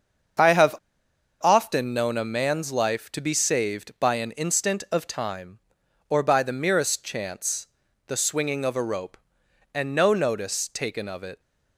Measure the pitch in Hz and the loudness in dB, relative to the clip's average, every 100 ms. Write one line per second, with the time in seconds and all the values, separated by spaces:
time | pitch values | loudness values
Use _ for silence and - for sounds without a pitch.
0 | _ _ _ - 165 170 156 - _ _ | _ _ _ 4 6 8 6 4 _ _
1 | _ _ _ _ 170 214 - 143 123 120 | _ _ _ _ 4 4 4 -4 -2 0
2 | 120 117 113 117 135 156 143 127 110 113 | 0 0 -2 -2 0 -2 -2 0 0 -2
3 | - - 143 147 - 143 107 104 - _ | -6 -6 -4 -2 0 0 0 -4 -10 _
4 | 123 117 113 - 165 - 202 196 - 170 | 0 0 -6 -6 -2 0 -2 -4 -2 -4
5 | - - 110 95 90 98 _ _ _ _ | -4 -8 -6 -8 -14 -20 _ _ _ _
6 | _ 147 143 135 127 127 165 185 - - | _ 0 4 2 2 -2 0 0 0 -4
7 | - 117 98 90 - - - _ _ _ | -6 -8 -8 -6 -6 -6 -10 _ _ _
8 | - 131 - 151 147 139 131 127 113 98 | -8 -4 -2 -2 -2 -2 -2 -2 -4 -4
9 | 92 - _ _ _ _ _ 143 139 143 | -6 -16 _ _ _ _ _ -8 -4 2
10 | 190 208 135 107 98 - - - 123 110 | 4 4 0 -2 -4 -6 -6 -6 -6 -6
11 | 101 92 92 - _ _ _ | -10 -10 -12 -16 _ _ _